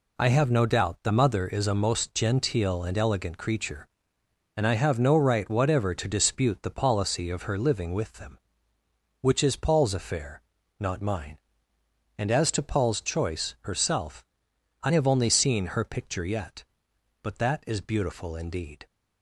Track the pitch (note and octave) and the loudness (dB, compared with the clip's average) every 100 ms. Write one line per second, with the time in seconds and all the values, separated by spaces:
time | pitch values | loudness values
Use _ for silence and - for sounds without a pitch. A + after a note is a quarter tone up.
0 | _ - B2 C3+ C3 A#2+ A2+ A#2+ F2+ - | _ 0 2 4 4 4 4 2 2 -2
1 | A2 A2 C#3 G#2 F#2 G#2 G#2 G2+ G#2 A2+ | 0 4 4 2 -2 -2 0 2 0 0
2 | - - A2+ B2+ - A#2+ G2 F2+ F2 G2 | -4 -2 0 2 0 0 0 0 -2 0
3 | A2+ G2 F2 D#2+ - A2 - C#2+ - _ | 0 0 -4 -6 -4 -4 -4 -10 -16 _
4 | _ _ _ _ _ - G#2+ A2+ D3+ A#2 | _ _ _ _ _ -2 0 2 2 2
5 | B2+ D#3 C#3 A2+ - A2 C#3 D3+ F#2+ E2+ | 4 4 4 2 0 0 4 2 0 -4
6 | G2+ G2+ - - B2+ F#2 - - C3+ G#2+ | -2 0 0 2 0 0 -6 -2 0 2
7 | F#2+ - F2 F2+ - G2 C#3 G#2 E2+ F#2 | 0 -4 -6 -6 -4 -2 0 0 -2 -4
8 | A2 - - - _ _ _ _ _ _ | -6 -10 -20 -20 _ _ _ _ _ _
9 | _ _ C3 C3 C#3+ - - D#3 B2 F2+ | _ _ 0 2 2 0 2 4 4 0
10 | - E2+ D2 - _ _ _ _ G2 F2+ | -4 -8 -8 -18 _ _ _ _ -4 -2
11 | G2+ F#2+ D2 D2+ _ _ _ _ _ _ | -2 -4 -6 -16 _ _ _ _ _ _
12 | _ - G2+ B2 D#3+ - C#3+ C#3+ A#2+ G#2+ | _ -6 0 2 2 -2 -2 0 0 0
13 | - E3 G2+ D#2+ - - - F#2 - D3 | -4 -2 -2 -2 -8 -8 -8 -4 -2 -2
14 | D#2+ - _ _ _ _ _ _ C3+ E3 | -4 -14 _ _ _ _ _ _ 0 2
15 | C3+ C3+ A#2 - C#3+ A2+ F2+ - G#2+ - | 4 4 4 2 2 0 -2 -4 -4 -6
16 | - - E2+ G#2+ F#2+ - - _ _ _ | -8 -6 -4 -6 -8 -16 -20 _ _ _
17 | _ _ A2 - A#2 D3+ - G#2+ - G#2+ | _ _ -10 -2 -2 -2 -4 -6 -2 -2
18 | F2+ - E2+ E2 E2+ F2+ D#2+ D2 - _ | -2 -6 -10 -8 -6 -6 -8 -14 -20 _
19 | _ _ | _ _